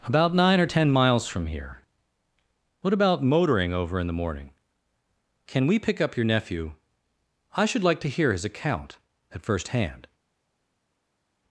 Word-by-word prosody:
"About 165 +3 +3
nine 180 +1 +5
or 175 - +5
ten 160 -3 +2
miles 130 -3 +4
from 85 -4 -6
here. 70 -4 -11 1.0
What 190 +3 -1
about 195 -6 +3
motoring 130 - +2
over 90 +1 -3
in 90 - -3
the 85 - -5
morning?" 75 -5 -7 0.9
"Can 135 0 0
we 200 - +4
pick 215 -2 -3
up 155 -3 -1
your 120 - -1
nephew? 105 -8 -2 0.8
I 205 +3 +2
should 215 -1 -1
like 170 -2 +2
to 150 - -3
hear 135 -3 +1
his 90 - -6
account - - -6 0.3
at - - -15
first - - -3
hand." 80 - -4
130 Hz, 155 wpm, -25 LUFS, -, 1.0 s, nine